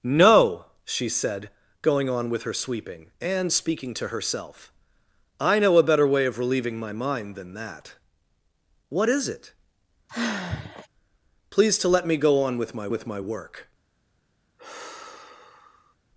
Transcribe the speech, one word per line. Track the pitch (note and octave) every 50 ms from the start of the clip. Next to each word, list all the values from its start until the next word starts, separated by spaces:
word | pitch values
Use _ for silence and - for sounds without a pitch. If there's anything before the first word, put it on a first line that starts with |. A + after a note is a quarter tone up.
| -
"No," | B2 C3+ D#3 F3+ A3 A3+ F#3+ C3+ G#2 F2 E2+ - _ _ _ _
she | - - - B2+ A2
said, | - - - A#2 G#2 G2+ G#2+ - _ _ _ _ _ _ -
going | D#3 C#3+ C#3 C#3 C3
on | B2+ A#2+ A#2+ A#2
with | A#2 A2 -
her | A#2 G#2+
sweeping, | - - - B2 A2 - G2 F2+ E2 D#2+ - _ _
and | E3 F3+ F#3+ F#3 F#3 F3 -
speaking | - - E3 D#3+ - - B2+ A2
to | - B2
herself; | G2 A#2 A2 - - - A2 F2 D2+ - - - - _ _ _ _ _ _ _ _ _ _ _ _ _ _
"I | C3+ E3+ G3+ G#3
know | G#3 G3 E3+
a | E3+ D3+
better | D3 D#3 D3 D3
way | C#3 C#3 C#3 C3+
of | B2+ A#2 A2+
relieving | B2 B2 C3 C3 A#2 A#2+ A2+ A2+
my | A2+ G#2+
mind | G#2 A2 B2 C#3 C#3+ B2 G#2 G2+ F#2+
than | G2 F#2 F2+ F#2
that." | A2 A2+ G#2 E2 D2 _ - - _ _ _ _ _ _ _ _ _ _ _ _ _ _ _ _ _ _ _
"What | C#3 F3 G#3+ A3
is | C4 C#4+ A#3+ D3
it?" | G2 - - - _ _ _ _ _ _ _ _ _ _ _ _ - A#3 A#3 A3+ G#3+ F#3+ F#3 F3 - - - - - - - _ _ _ _ _ _ _ _ _ _ _ _ _
"Please | - F#3+ G#3+ A3 F#3+ -
to | - F3+
let | F3+ F3+ F3 E3
me | D#3+
go | D3 D#3 D3+ C#3+ C#3
on | C3+ C3 B2+
with | A#2+ A2+ - -
my | A2+ G#2 G2+
with | A#2 A2 -
my | A#2 G#2 G2+
work." | G2 G2 A2 G2 D#2+ - - - - _ _ _ _ _ _ _ _ _ _ _ _ _ _ _ _ _ _ _ - - - - - - - - - - - - - - - - - - - - - - _ _ _ _ _ _ _ _ _